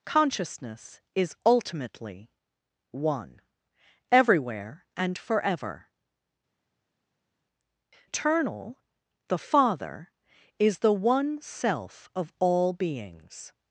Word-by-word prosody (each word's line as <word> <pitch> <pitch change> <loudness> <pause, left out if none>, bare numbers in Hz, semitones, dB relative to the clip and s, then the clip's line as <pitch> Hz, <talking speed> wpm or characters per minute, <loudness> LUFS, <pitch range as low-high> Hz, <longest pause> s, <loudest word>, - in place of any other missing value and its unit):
Consciousness 185 - -1
is 185 -4 -1
ultimately 125 - 0 0.6
One, 135 - -4 0.7
everywhere 145 - +4
and 185 0 -2
forever. 200 -5 -3 2.2
Eternal, 315 +2 -1 0.5
the - - 0
Father, 230 - +1 0.5
is 210 -4 +3
the 220 -2 +5
One 270 +9 +1
Self - - -5
of 180 -4 -5
All 180 0 +3
Beings. 110 - -8
180 Hz, 75 wpm, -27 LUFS, -, 2.2 s, the